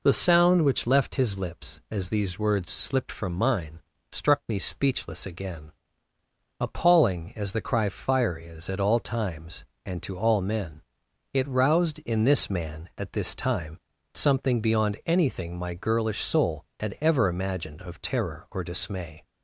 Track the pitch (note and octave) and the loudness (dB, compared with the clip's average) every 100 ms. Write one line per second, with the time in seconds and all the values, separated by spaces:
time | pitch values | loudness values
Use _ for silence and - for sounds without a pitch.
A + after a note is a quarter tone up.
0 | D3 B2 - F3 F3 F3+ D3 B2+ - C3+ | 2 2 4 6 6 6 4 2 2 2
1 | - - A#2+ F#2+ F2+ D#2+ - - _ G#2+ | 2 -2 0 0 -4 -6 -12 -12 _ -4
2 | F2+ G#2+ G2 F2 G#2+ G2+ F2+ - - C3 | 0 0 0 0 0 0 0 -6 -2 -2
3 | - - F#2+ F2 A#2+ G#2 D#2+ D#2 _ _ | -4 -6 -4 0 0 0 -4 -14 _ _
4 | _ - - D3 - G2+ - - C#3 - | _ -2 0 0 0 -2 -2 0 0 0
5 | - E2 F#2+ E2+ F#2+ E2 D2+ _ _ _ | -6 -6 -6 -6 -6 -6 -12 _ _ _
6 | _ _ _ _ _ _ B2 - F3 F3 | _ _ _ _ _ _ -6 2 6 6
7 | A2+ F2 E2+ - G2+ A2+ - A#2+ G#2 - | 6 2 -6 -4 -2 -2 0 0 0 -2
8 | - C3 A2+ D#2+ E2 E2 - F#2+ G2 A#2 | 0 2 2 -2 -8 -8 -4 0 2 2
9 | - A#2 G2+ D2+ D#2+ - - _ - F2+ | 0 -2 -2 -4 -10 -12 -16 _ -6 -6
10 | - F#2 A2+ G#2+ F#2+ A2 F2 D2+ _ _ | -6 0 2 2 2 -2 -4 -10 _ _
11 | _ _ _ C3+ C3+ B2+ C3+ E3 E3+ - | _ _ _ -2 0 2 4 4 2 -4
12 | - A2 A2+ C#3+ - F#2 D#2+ D#2 E2+ - | -2 2 4 4 2 -2 -4 -8 -12 -8
13 | G2+ G#2+ F#2+ - C3 G#2+ D#2+ D#2+ _ _ | -4 -2 -2 -2 -2 -2 -4 -12 _ _
14 | _ - D3 C3+ C#3 B2 A2 A2 G#2+ G#2 | _ 0 2 2 2 2 2 2 2 -2
15 | - F3+ C#3+ - E2+ F2+ F2 F2 A2 A2+ | 0 2 2 0 -6 -4 -6 -4 -2 0
16 | A2 G#2 - D#3+ G2 D2+ _ _ G#2+ - | 0 -2 0 0 0 -2 _ _ -6 0
17 | D#3 D3 G2 F2 F#2+ F#2 D#2 D2+ F2+ - | 0 2 2 2 -2 -2 -6 -8 -10 -8
18 | - C3 F#2 D2+ - F#2+ F2+ E2 - F#2+ | -4 -2 -2 -6 -8 -6 -4 -4 -4 -4
19 | D#2+ D#2 _ _ | -6 -12 _ _